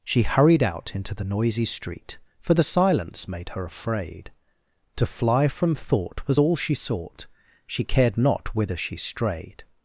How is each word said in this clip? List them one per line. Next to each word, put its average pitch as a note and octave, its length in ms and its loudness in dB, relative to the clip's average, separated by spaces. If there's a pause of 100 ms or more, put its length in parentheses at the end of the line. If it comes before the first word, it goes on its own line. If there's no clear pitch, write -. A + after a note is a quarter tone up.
She A#2+ 200 2
hurried D#3 400 6
out F2 320 -4
into G2 200 -4
the G2 80 -6
noisy G#2+ 440 0
street, - 540 -6 (220)
For E3+ 140 2
the D#3+ 80 4
silence F3 640 0
made F2+ 220 -8
her F#2+ 140 -6
afraid; F2 680 -6 (680)
To B2 100 2
fly B2 420 2
from E3 260 0
thought - 520 -2
was C#3 140 4
all D3+ 180 4
she - 180 -2
sought, - 520 -6 (400)
She - 180 -4
cared A#2+ 320 4
not A#2 380 2
whither G#2 220 0
she - 200 -8
strayed. - 680 -4 (200)